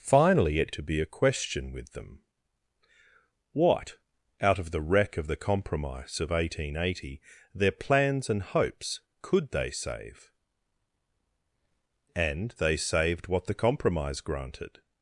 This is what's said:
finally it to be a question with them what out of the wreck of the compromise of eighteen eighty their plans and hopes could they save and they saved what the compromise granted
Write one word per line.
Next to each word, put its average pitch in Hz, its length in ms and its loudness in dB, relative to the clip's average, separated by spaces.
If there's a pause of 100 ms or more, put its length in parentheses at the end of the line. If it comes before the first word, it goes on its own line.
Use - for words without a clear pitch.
finally 135 580 6
it - 140 0
to - 120 -10
be 78 180 -2
a - 140 -4
question 69 580 -2
with 65 220 -12
them - 260 -14 (1300)
what - 440 2 (440)
out 98 180 4
of 82 140 -6
the 82 80 0
wreck 95 360 2
of 78 100 -4
the 76 120 -4
compromise 73 840 -4
of 82 120 -2
eighteen 82 440 -2
eighty 85 460 -4 (320)
their 98 180 2
plans 139 560 0
and 104 140 0
hopes - 580 -4 (220)
could 180 300 0
they 64 180 -2
save 53 640 -10 (1800)
and 85 440 -2
they 80 180 2
saved 82 520 0
what 90 160 0
the - 100 -2
compromise 85 640 -2
granted - 640 -8 (180)